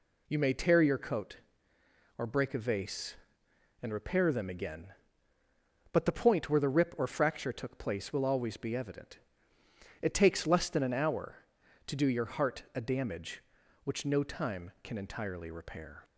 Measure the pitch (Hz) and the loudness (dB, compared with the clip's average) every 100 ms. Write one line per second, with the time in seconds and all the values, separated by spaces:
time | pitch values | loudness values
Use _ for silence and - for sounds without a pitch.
0 | _ _ _ 151 139 131 165 170 151 135 | _ _ _ 0 0 2 6 6 6 2
1 | - 117 98 - _ _ _ _ _ _ | -2 -4 -4 -16 _ _ _ _ _ _
2 | _ - 117 139 135 123 117 104 95 - | _ -6 -2 0 0 0 0 0 -2 -8
3 | - - _ _ _ _ _ _ 117 104 | -10 -12 _ _ _ _ _ _ -6 -6
4 | - 185 175 123 95 90 92 78 90 - | 0 2 2 0 -4 -6 -8 -8 -14 -20
5 | _ _ _ _ _ _ _ _ _ 170 | _ _ _ _ _ _ _ _ _ 0
6 | - - 240 185 - 147 139 143 170 - | 0 4 4 4 2 2 4 4 2 0
7 | 127 - 151 - 135 - 127 - - 101 | -4 2 0 0 -6 -6 -10 -6 -4 -2
8 | - 143 131 135 120 - 113 120 113 - | -2 -2 0 0 -2 -4 -4 -4 -6 -12
9 | - - _ _ _ _ _ _ - - | -16 -20 _ _ _ _ _ _ -20 -2
10 | 233 - 196 - 156 175 - 156 131 123 | -2 6 6 6 2 2 2 0 0 2
11 | 156 113 87 - _ _ _ _ - 135 | 0 0 -6 -14 _ _ _ _ -8 0
12 | 139 120 110 - 139 - - 135 113 131 | 2 2 -2 0 0 0 -8 -6 -2 -2
13 | 123 82 78 - _ _ _ _ - - | -2 -6 -10 -14 _ _ _ _ -6 -4
14 | 143 143 143 - 139 95 87 _ - 113 | 0 0 0 -4 -4 -4 -8 _ -8 -6
15 | 98 - 104 90 82 82 - 92 76 76 | -6 -6 -6 -6 -8 -10 -10 -12 -12 -16
16 | - | -20